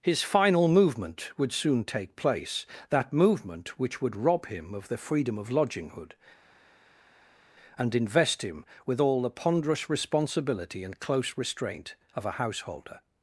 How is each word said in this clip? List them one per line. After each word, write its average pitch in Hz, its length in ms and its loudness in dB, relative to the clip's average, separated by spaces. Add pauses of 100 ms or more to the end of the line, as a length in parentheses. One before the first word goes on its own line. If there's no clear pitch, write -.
His 165 200 0
final 190 440 6
movement 135 680 4
would 135 160 0
soon 127 300 2
take - 320 -6
place; - 500 -2 (240)
that 139 240 2
movement 147 640 2
which 127 240 -4
would 117 140 -2
rob 160 320 0
him 87 260 -10
of 101 140 -10
the 117 100 -4
freedom 123 400 -2
of 104 140 -10
lodginghood, 95 640 -4 (1600)
and 120 160 0
invest 120 480 2
him 113 240 -10 (180)
with 127 160 -2
all 135 220 4
the 123 80 -2
ponderous 160 580 0
responsibility 139 960 -2
and 95 160 -10
close - 380 -2
restraint 101 560 -6 (200)
of 107 120 -6
a 98 60 -4
householder. - 680 -8 (220)